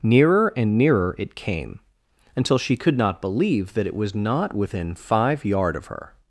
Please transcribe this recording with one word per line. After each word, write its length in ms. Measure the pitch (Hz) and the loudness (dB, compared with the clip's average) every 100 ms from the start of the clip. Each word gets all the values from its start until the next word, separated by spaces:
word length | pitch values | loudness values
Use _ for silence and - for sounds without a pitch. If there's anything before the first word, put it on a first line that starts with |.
Nearer 500 | 110 123 151 190 220 | 6 6 6 4 2
and 220 | - 110 107 | 0 0 2
nearer 380 | 147 113 90 - | 4 4 0 -4
it 180 | 101 | -10
came, 440 | - - 82 58 - _ _ _ _ _ | -8 -8 -6 -8 -14 _ _ _ _ _
until 220 | - 127 131 | -6 0 0
she 180 | - | 0
could 220 | 123 175 131 | 0 2 2
not 240 | 104 90 | 0 -2
believe 520 | 95 104 208 117 95 | -4 -2 0 0 -2
that 140 | 113 95 | -4 -4
it 80 | |
was 200 | 104 104 | -4 -4
not 380 | 107 104 139 202 | -2 -2 -2 -2
within 420 | 104 101 98 85 | -4 -4 -4 -6
five 500 | 87 - 110 123 151 | -8 0 2 2 0
yard 300 | 101 98 90 | -2 0 0
of 120 | 73 - | -4 -10
her. 280 | 50 - _ _ | -14 -16 _ _